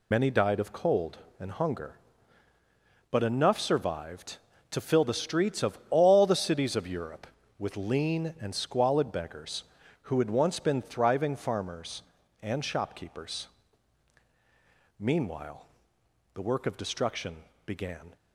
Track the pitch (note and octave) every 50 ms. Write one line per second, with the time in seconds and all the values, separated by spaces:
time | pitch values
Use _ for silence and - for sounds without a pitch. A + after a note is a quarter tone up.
0 | _ _ G#2+ A2+ C3 C3+ B2 A2+ G2+ G2+ G#2 G2 G#2 - - - - E3+ C#3+ F#2+
1 | E2 D#2+ - - - - _ _ G2+ G2+ - - E3 E3 A#2+ D#2+ D#2 C#2 - -
2 | _ _ _ _ _ _ _ _ _ _ _ _ _ _ _ _ _ _ _ _
3 | _ _ - A#2+ A#2 A2+ A#2 C3 D3 F3+ G#3+ - - - F3+ C#3+ - F2+ D#2+ D2+
4 | D2+ D#2+ F2+ F#2+ - - - - _ _ _ - _ _ - C3 - - D#3+ D#3+
5 | D3+ A#2+ A#2 - - - - E3 F#3+ G#3+ - - C3+ G#2+ - - - - C#3 D#3
6 | F3 F#3 G3 G3+ G3+ F#3 F#3 - - - E3 C#3+ C#3 A#2+ - A2 F2 F2+ F2+ F2
7 | E2+ D#2+ D#2+ - - - _ _ _ _ _ - G2+ G2+ - G#2 G2 G#2 B2+ C#3
8 | D3+ D#3+ E3 E3 D#3+ D#3+ D#3+ - A2+ G2 F#2 - - - - B2 B2 C3 C#3 D3+
9 | C#3+ A#2 - F2+ E2+ D#2+ - D2+ D#2 - - - - _ _ _ - - - _
10 | _ - C3+ B2+ A#2+ G#2 G#2+ B2+ D3+ F3+ E3+ - - D#3+ C#3+ C3 - - - B2
11 | A#2 A#2+ B2+ C3+ D3+ D3 C#3 - - C3 A#2 G#2 F#2+ F2+ E2+ E2 E2 - - -
12 | - _ _ _ _ _ _ _ - G#2 A#2+ D3 C#3+ - - C#3+ G#2 - - -
13 | F#2 D#2+ - D#2 D#2+ - - - - - _ _ _ _ _ _ _ _ _ _
14 | _ _ _ _ _ _ _ _ _ _ _ _ _ _ _ _ _ _ _ _
15 | G2+ A#2 D3+ F3 C3 F2+ D#2+ D2+ D2+ D2 D2 - - _ _ _ _ _ _ _
16 | _ _ _ _ _ _ _ G2 F#2 G#2+ B2+ C3 - B2 G2 - G2+ - - -
17 | B2+ A2+ - - - F#2+ E2 D#2+ - _ _ _ _ - G2+ F2 G2 F2+ F2 D2
18 | D#2+ F2 - _ _ _